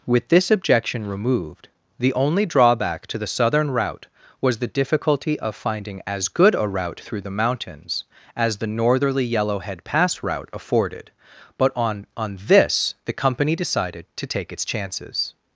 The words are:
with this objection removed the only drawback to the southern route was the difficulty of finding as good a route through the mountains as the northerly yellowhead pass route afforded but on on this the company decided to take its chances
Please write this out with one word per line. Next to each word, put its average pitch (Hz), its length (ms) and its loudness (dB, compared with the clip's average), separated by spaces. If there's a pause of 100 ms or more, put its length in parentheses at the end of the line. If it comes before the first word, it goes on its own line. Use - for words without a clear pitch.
with 123 220 2
this 180 200 6
objection 127 560 2
removed 101 600 -2 (320)
the 123 140 2
only 160 340 0
drawback 117 600 2
to - 120 -8
the 104 80 -4
southern 139 420 0
route 110 380 -4 (340)
was 123 160 2
the 120 100 -2
difficulty 143 720 0
of 110 160 -6
finding 104 520 -6
as 98 200 -2
good 202 280 6
a 107 120 2
route 92 320 -4
through - 220 -8
the 98 80 -10
mountains 98 760 -4 (300)
as 117 220 0
the 110 100 -4
northerly 123 600 2
yellowhead 104 540 -2
pass 170 400 0
route 78 300 -4
afforded - 580 -2 (480)
but 131 160 4
on 110 320 -2 (100)
on 101 260 -6
this - 520 4 (100)
the 151 80 -4
company 143 420 0
decided 92 600 -4
to - 100 -8
take 98 260 -6
its 87 140 -8
chances - 680 -6 (200)